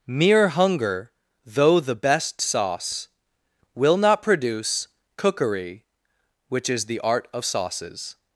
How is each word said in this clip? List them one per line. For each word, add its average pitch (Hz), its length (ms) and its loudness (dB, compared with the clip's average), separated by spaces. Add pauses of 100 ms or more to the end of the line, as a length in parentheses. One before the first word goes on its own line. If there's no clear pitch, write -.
Mere 190 420 4
hunger, 135 640 0 (340)
though 143 340 4
the 131 160 -4
best 139 460 -2
sauce, - 680 -4 (680)
will 147 220 4
not 208 240 2
produce 123 680 -2 (300)
cookery, 107 680 -2 (640)
which 127 220 -4
is 113 160 -2
the 113 140 -6
art 117 340 -2
of 120 120 -8
sauces. - 720 -8 (180)